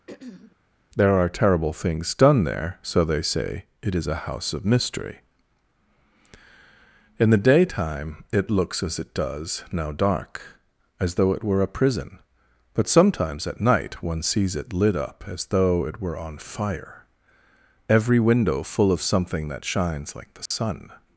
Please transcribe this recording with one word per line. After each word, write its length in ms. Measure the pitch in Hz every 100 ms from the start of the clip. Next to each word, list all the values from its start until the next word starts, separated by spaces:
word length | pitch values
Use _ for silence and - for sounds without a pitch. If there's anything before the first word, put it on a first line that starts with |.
| - - 254 185 196 _ _ _ _
There 200 | - 98
are 140 | 98 87
terrible 440 | - 107 87 80
things 400 | - 92 80 82
done 320 | - 135 143
there, 340 | 76 50 80 -
so 200 | - 92
they 200 | 80 76
say 420 | - 76 50 90 - _
it 120 | 107
is 120 | 90 76
a 200 | 76 -
house 260 | 62 -
of 140 | 76 98
mystery! 540 | 123 - - - - _ _ _ _ _ _ _ _ _ _ _ - - - _ _ _ _ _ _
In 120 | 113
the 80 | 110
daytime 880 | 127 147 180 - 80 73 78 78 -
it 200 | 104 95
looks 320 | 98 87 -
as 160 | 87 -
it 160 | -
does 500 | - 69 71 82 - -
now 180 | 87 76
dark, 680 | 76 98 95 - - - _ _ _ _ _
as 140 | 90
though 180 | - 95
it 100 | 92
were 200 | 104 98
a 40 | 95
prison! 520 | - 135 110 65 - _ _ _ _ _
but 140 | - -
sometimes 580 | 170 196 - 82 73 87
at 140 | -
night 420 | 113 101 - -
one 200 | 87 82
sees 340 | - 104 95 76
it 160 | -
lit 240 | 87 107 85
up 280 | 65 - -
as 200 | 90 -
though 380 | 95 92 87
it 160 | 71 -
were 160 | 92 80
on 220 | 80 76
fire 680 | - - 104 80 - - _ _ _ _ _ _ _ _ -
every 320 | 113 113 120
window 440 | 110 120 95 69
full 280 | - - 98
of 120 | 87
something 460 | - 95 87 82 76
that 160 | 69
shines 500 | - - 87 76 73
like 180 | - -
the 80 | -
sun! 480 | - - 110 80 - - _